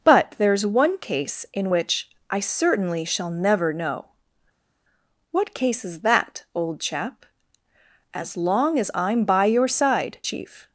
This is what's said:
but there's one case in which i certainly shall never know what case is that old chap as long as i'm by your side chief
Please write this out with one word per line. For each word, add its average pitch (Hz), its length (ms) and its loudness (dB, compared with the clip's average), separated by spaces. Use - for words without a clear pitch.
but 254 340 6
there's 202 280 2
one 269 320 2
case - 560 -8
in 190 180 -2
which - 400 -2
i 202 100 -2
certainly 185 640 0
shall 170 260 -6
never 175 420 2
know 156 340 -6
what 403 220 -2
case 247 320 -4
is 170 140 -10
that - 440 0
old 165 240 -4
chap 165 440 -6
as 170 200 -8
long 226 440 0
as 208 160 -2
i'm 208 300 0
by 190 200 4
your 240 220 4
side 247 560 0
chief - 520 -12